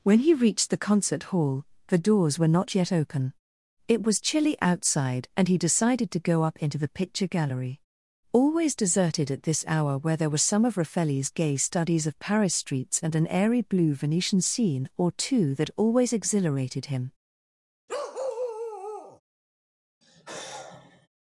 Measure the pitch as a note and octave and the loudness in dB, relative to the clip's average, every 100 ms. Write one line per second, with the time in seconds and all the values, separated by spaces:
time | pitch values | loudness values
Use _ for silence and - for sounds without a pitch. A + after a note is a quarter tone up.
0 | G3+ A3 D4 D4+ A#3 F#3+ - F#3 G3 G#3 | 6 6 6 4 4 2 -2 -2 2 2
1 | - C#3+ - F3+ C#3+ C3+ - - - F3+ | 2 -4 -2 0 0 -2 -8 -20 0 2
2 | G#3 G#3+ D#3+ C#3+ D#3+ E3+ - G3 F3 F3 | 4 4 4 2 4 4 2 0 2 0
3 | D3 C#3 C3 - _ _ _ _ - A3+ | 0 -2 -4 -6 _ _ _ _ -2 0
4 | A3 G#3 - D#4 D4+ - F3+ F3 - D#3 | 2 0 0 2 2 2 0 2 0 0
5 | C3 B2+ - - F3+ F3+ E3 - A3+ B3 | 0 -2 -4 0 2 2 2 2 2 0
6 | A3+ E3+ F3+ E3 D#3+ - D3+ D3 D3 - | -2 -2 0 2 0 -2 -4 -2 -6 -4
7 | F#3 - F#3 F3+ D3 B2+ B2+ C3+ _ _ | -6 -4 -2 -2 -2 -4 -6 -10 _ _
8 | _ _ _ A#3 C#4 D#4+ D#4+ - F#3+ G3 | _ _ _ 2 4 2 0 0 0 2
9 | F3 E3 C#3 C3+ - D#3 - D#3+ D3 C3+ | 2 0 -2 -2 -2 -2 0 0 0 0
10 | D#3+ D#3+ D#3+ D3 - G#3 A#3+ G3+ D#3 - | -2 0 0 0 0 2 2 0 -2 0
11 | D#3 C3+ C3+ - D#3 C#3 - F#3 E3 E3+ | 0 0 -4 -2 -2 0 -2 -2 0 0
12 | D#3 - - G#3 G3 - - C3+ C3 - | -2 -6 -2 0 0 -2 -4 -6 -4 -4
13 | D#3+ D#3 E3 F3+ G#3 B3 G#3 F#3 E3 C#3 | -2 0 0 0 2 0 0 0 2 0
14 | D3 E3 - F#3+ E3 - G#3+ C3 C3 - | -2 -2 0 0 0 0 0 0 -6 -2
15 | F3 - - C4 D3 C#3 D3+ - A3 A#3+ | -2 -2 -2 0 0 0 -4 0 0 2
16 | B3 A3+ - G#3 E3+ C#3 B2+ C3+ B2+ C3 | 0 -2 -2 0 0 -2 -4 -6 -6 -6
17 | B2+ _ _ _ _ _ _ _ _ C#5+ | -6 _ _ _ _ _ _ _ _ -10
18 | C5 - C5 A4+ B4 A4 A#4 G#4 G4+ G#4 | -8 -6 -6 -6 -8 -8 -10 -10 -12 -14
19 | D#4 C4 _ _ _ _ _ _ _ _ | -18 -20 _ _ _ _ _ _ _ _
20 | _ _ - - - G#5+ - - - _ | _ _ -18 -16 -14 -16 -18 -20 -20 _
21 | _ _ _ | _ _ _